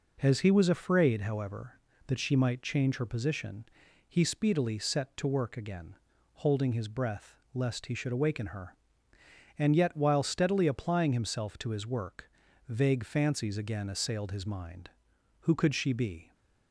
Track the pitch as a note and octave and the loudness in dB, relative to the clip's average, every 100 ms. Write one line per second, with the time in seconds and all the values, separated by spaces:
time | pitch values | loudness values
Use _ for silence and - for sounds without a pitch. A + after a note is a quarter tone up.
0 | _ - C#3 C3+ F#3+ G3 F3+ E3 - F3+ | _ 0 4 6 6 6 6 2 2 4
1 | D3+ A2 G2+ G#2+ G2+ G#2 A#2+ _ _ _ | 4 2 -2 -4 -6 -8 -14 _ _ _
2 | - B2+ - C#3 B2+ B2 - D3 C3+ B2+ | -6 -4 2 4 4 0 -2 2 2 0
3 | A#2 A#2 C3+ D3+ G2+ G2 - _ - _ | -4 -2 -2 -4 -8 -12 -16 _ -20 _
4 | _ F3 E3 - A3 E3 A#2 G#2+ - D3+ | _ 0 0 0 0 2 0 -2 -2 -4
5 | C3 - C#3+ C3+ A#2 - G#2+ F#2 E2 - | -4 -4 -2 0 -2 -6 -10 -10 -12 -20
6 | _ _ _ _ D3+ C#3 C3+ A2+ G#2+ A2+ | _ _ _ _ 0 2 2 0 -4 -4
7 | B2 G2+ - _ _ B2+ B2 - - A#2+ | -4 -4 -12 _ _ -4 -4 -4 -8 -6
8 | B2+ B2 D3+ - G2+ G2+ F2+ _ _ _ | -4 0 0 -2 -8 -8 -14 _ _ _
9 | _ _ - - - - D3 D3+ F3 D3+ | _ _ -20 -20 -20 0 4 4 2 2
10 | D3 D3 C3 - F3+ G3 E3 B2 - F3 | 2 2 0 0 0 4 2 0 -2 2
11 | D#3+ A#2+ A2 - G#2+ - A#2 G#2+ G#2+ B2 | 2 0 -2 -4 -6 -6 -6 -6 -4 -4
12 | F#2 - - _ _ _ - A2+ C#3 C3+ | -6 -12 -20 _ _ _ -8 0 2 2
13 | A2+ D3+ D3 C#3+ A2 G#2 G#2+ G#2+ G2+ G2 | 0 0 0 0 -4 -4 -4 -4 -4 -4
14 | - A2 G2+ G2 G2 G2 E2+ F2+ F2 _ | -4 -4 -4 -6 -6 -6 -8 -14 -18 _
15 | _ _ _ _ - E3 E3 C3+ C#3 A#2+ | _ _ _ _ 0 2 2 0 -2 -2
16 | A#2 E2 - _ _ _ _ | -4 -6 -18 _ _ _ _